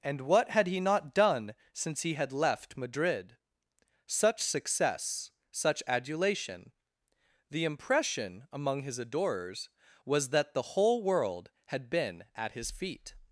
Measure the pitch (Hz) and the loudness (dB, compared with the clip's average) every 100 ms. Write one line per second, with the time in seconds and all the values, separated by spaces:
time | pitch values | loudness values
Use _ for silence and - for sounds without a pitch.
0 | 143 139 135 196 247 220 180 185 190 202 | -4 -4 4 4 6 2 2 2 2 2
1 | 147 - 208 135 104 - _ - 165 151 | 2 4 6 4 -2 -14 _ -8 -6 -2
2 | 170 151 135 135 156 110 - - 123 131 | -4 -2 -2 2 0 0 -6 -8 -6 0
3 | 175 120 92 - _ _ _ _ _ _ | 0 0 -6 -20 _ _ _ _ _ _
4 | - - 214 220 - 147 - - 147 87 | -6 2 2 2 -2 -2 -2 0 0 0
5 | - - - _ _ - 156 147 - 123 | -6 -6 -10 _ _ -2 0 0 -2 -2
6 | 131 156 196 202 - 90 - _ _ _ | -2 0 0 0 -6 -12 -16 _ _ _
7 | _ _ _ _ _ 151 160 147 - 277 | _ _ _ _ _ -2 0 -2 2 2
8 | - - 101 92 135 139 143 139 139 120 | 2 -4 -6 -8 -12 -4 -2 -2 -4 -8
9 | 117 143 190 98 90 98 - _ _ _ | -4 -2 0 -2 -6 -10 -14 _ _ _
10 | - 147 135 147 147 135 - - 214 240 | 0 0 4 0 2 -4 -2 2 4 4
11 | 190 185 107 90 - _ _ 135 120 165 | 2 2 2 -2 -10 _ _ -6 -2 -2
12 | 120 85 85 - 110 120 117 - 185 135 | -2 -6 -14 -6 -6 -4 -8 -6 -8 -8
13 | - - - | -14 -20 -20